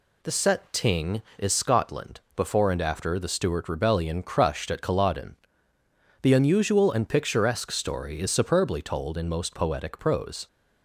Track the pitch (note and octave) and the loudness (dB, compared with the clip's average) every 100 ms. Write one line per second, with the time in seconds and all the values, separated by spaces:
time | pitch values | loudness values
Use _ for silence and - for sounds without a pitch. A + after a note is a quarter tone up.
0 | _ _ D#3+ - G3 F#3+ _ - A#2 E2+ | _ _ -6 0 0 0 _ 0 2 2
1 | D#2+ A2 - - G2 - - A#2+ D#2+ C2 | -2 -4 -8 -6 -2 -2 2 2 2 -10
2 | - - _ - F#2 G#2+ G2+ F2 D#2+ D#2 | -12 -20 _ -4 0 2 4 2 0 -2
3 | E2 F#2 F2+ - F#2+ E2+ - D#2+ A2 G2+ | -2 -2 -4 -2 0 -2 -4 -2 2 2
4 | D#2+ E2+ - - F2+ - - E2+ - F#2 | 0 -4 -2 2 2 2 -6 -6 -2 2
5 | G2 C#2+ - - _ _ _ _ _ _ | 2 0 -10 -18 _ _ _ _ _ _
6 | _ _ C3+ C3 C#3 G3+ G#3 G3+ G3 A2 | _ _ 4 4 4 2 4 4 4 2
7 | A2 D3+ - A#2 A2 A#2 - - - C2+ | 0 0 0 0 0 0 -6 -6 -4 -6
8 | C#2 D2+ F#2 - - F3 F#3 D2+ - C#2 | -6 -4 -2 0 4 2 2 -2 -4 -4
9 | C#2 D#2+ E2 E2 - - E2 C2+ D#2+ - | -4 -4 -4 -4 -6 -2 -2 -2 -8 -4
10 | D#3 G2 - - - _ _ _ | -2 -2 -4 -12 -14 _ _ _